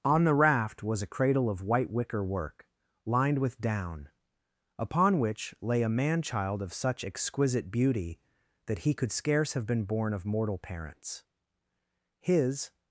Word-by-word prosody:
On 155 +4 +5
the 160 -2 +6
raft 145 -7 +4
was 105 -1 -2
a 100 - -10
cradle 135 -1 +3
of 100 -4 -3
white 115 +4 +1
wicker 115 -2 -2
work 95 -5 -6 0.4
lined 130 +5 +3
with 130 -3 -2
down, 85 -10 -4 0.7
upon 185 +2 +3
which 110 -3 -2
lay 120 +2 +1
a 115 - 0
man 150 +8 +1
child 100 -6 -3
of 90 -4 -9
such 130 -1 -2
exquisite 125 +3 -1
beauty 110 -7 0 0.5
that 110 - -3
he 150 -1 +1
could 130 -5 -2
scarce 150 +3 +2
have 125 -7 -4
been 115 -2 0
born 110 +2 -1
of 100 -2 -6
mortal 105 -1 -1
parents. 90 -6 -10 1.0
His 140 -6 +1
115 Hz, 160 wpm, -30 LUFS, 100-135 Hz, 1.0 s, the